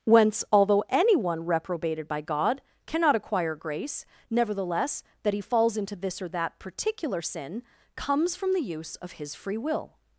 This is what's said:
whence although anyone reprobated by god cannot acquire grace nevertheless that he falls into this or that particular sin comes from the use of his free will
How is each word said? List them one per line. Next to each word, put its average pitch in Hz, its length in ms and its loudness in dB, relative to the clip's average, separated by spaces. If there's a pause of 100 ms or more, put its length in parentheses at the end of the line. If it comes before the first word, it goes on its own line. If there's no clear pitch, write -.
whence 214 460 6
although 202 380 4
anyone 254 560 2
reprobated 160 600 -2
by 151 140 -2
god 165 400 0 (240)
cannot 320 300 2
acquire 175 380 -2
grace 156 520 -8 (240)
nevertheless 202 720 -2 (180)
that 202 120 2
he 208 60 -2
falls 226 360 2
into 202 200 -4
this 180 240 -6
or 185 100 -6
that 165 280 -4
particular 214 640 -4
sin 165 400 -8 (340)
comes 311 400 0
from 381 180 -2
the 370 80 0
use 160 340 -6
of - 160 -12
his 147 220 -10
free 202 240 -6
will 233 340 -4 (260)